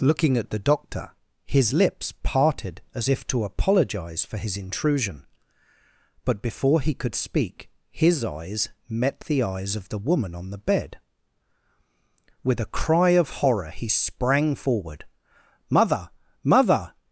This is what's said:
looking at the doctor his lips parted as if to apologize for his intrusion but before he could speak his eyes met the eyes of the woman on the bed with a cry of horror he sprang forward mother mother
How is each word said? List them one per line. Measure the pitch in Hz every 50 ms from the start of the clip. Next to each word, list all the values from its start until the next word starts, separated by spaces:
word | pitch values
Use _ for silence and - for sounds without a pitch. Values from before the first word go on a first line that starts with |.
looking | 127 135 - - - 139 131
at | 120 104 -
the | -
doctor | 107 98 143 147 - - _ - - - - _ _ _ _ _ _ _
his | - - 139 123 104 123
lips | 160 202 - _ _ - - - _ -
parted | - - 131 139 156 - - - 92 85 - - _ _
as | 113 107
if | 131 135 - -
to | - - 120 110
apologize | 98 _ - - 185 202 196 139 101 - 95 85 85 82 - -
for | - -
his | 101 98 107 90
intrusion | 101 95 92 - - - 151 147 143 120 104 80 69 - _ _ _ _ _ _ _ _ _ _ _ _ _ _ _ _ _ _ _ _
but | - 117 104
before | - 117 - - - 135 156 156
he | - 156 -
could | - - 120 -
speak | - - - - 160 120 90 - - - - _ _ _ _
his | _ - 160 170 175 143 113
eyes | 95 76 76 82 90 104 107 - - - _ _
met | - 110 113 123 135 - _
the | - - 151 135
eyes | 117 98 95 95 95 98 101
of | 110 95 _
the | 113
woman | 101 101 127 180 160 107 90 85
on | 87 92 95
the | 101
bed | 98 _ - 202 160 - - - - _ _ _ _ _ _ _ _ _ _ _ _ _ _ _ _ _ _ _ _ _ _ _ _ _ _ _ _ _
with | 127 123 107
a | 110
cry | - - - - - 160 170 180 180
of | 180 180 160 - - -
horror | - 135 120 101 82 76
he | - - 120
sprang | 104 - - - - - - 123 123 135 143 151 156 143
forward | - - 139 123 107 82 80 76 - - - _ _ _ _ _ _ _ _ _ _ _
mother | _ 131 170 226 185 151 101 87 - - _ _ _ _ _ _
mother | 135 185 254 262 202 160 110 87 - _ _ _ _